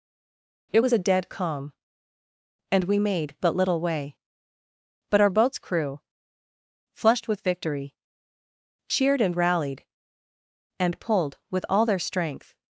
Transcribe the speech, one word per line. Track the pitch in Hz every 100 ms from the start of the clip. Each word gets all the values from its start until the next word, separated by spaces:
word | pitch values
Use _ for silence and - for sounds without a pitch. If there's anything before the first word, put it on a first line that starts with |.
| _ _ _ _ _ _ _
It | 220
was | 240
a | 220
dead | 185 185 180
calm, | - 175 143 143 _ _ _ _ _ _ _ _ _ _
and | 190
we | 175 202
made | 208 185 151 -
but | 175
little | 175 185 170
way, | 170 156 143 - _ _ _ _ _ _ _ _ _
but | 208
our | 202
boat's | 190 247 -
crew, | - 170 147 139 _ _ _ _ _ _ _ _ _
flushed | - 220 240 -
with | 208
victory, | 185 175 160 143 139 _ _ _ _ _ _ _ _ _ _
cheered, | - 262 277
and | 196
rallied, | 175 175 175 143 139 _ _ _ _ _ _ _ _ _ _
and | 180 170
pulled, | - 208 147 - _
with | 185 -
all | 202 226
their | 190
strength. | - 185 165 143 - _ _